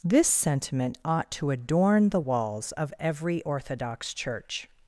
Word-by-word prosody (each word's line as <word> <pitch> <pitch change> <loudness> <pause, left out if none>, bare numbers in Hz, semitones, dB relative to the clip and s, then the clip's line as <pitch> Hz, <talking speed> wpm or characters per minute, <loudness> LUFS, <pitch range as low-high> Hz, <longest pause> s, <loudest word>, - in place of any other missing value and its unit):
This 275 - +6
sentiment 135 -4 +2
ought 160 0 0
to 145 -2 -2
adorn 185 +11 +4
the 190 -3 +2
walls 115 -7 -2
of 150 -1 -5
every 165 +1 -2
orthodox 130 -4 -5
church. - - -6
150 Hz, 135 wpm, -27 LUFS, 130-170 Hz, -, This